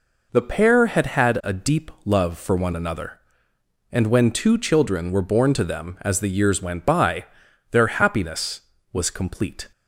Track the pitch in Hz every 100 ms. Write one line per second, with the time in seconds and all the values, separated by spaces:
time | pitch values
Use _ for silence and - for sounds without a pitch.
0 | _ _ _ 120 - - 220 240 233 170
1 | 147 - 120 120 101 95 135 156 - -
2 | - 101 87 85 - 92 90 85 85 78
3 | 76 - _ _ _ _ _ _ _ 120
4 | 107 123 117 - 220 233 - 156 117 92
5 | 87 95 90 107 131 135 85 80 82 95
6 | 104 95 101 95 104 95 90 87 - 170
7 | 101 85 - _ _ _ _ 117 113 -
8 | 208 - 80 80 - - _ _ _ 92
9 | 85 - 92 - 95 - - _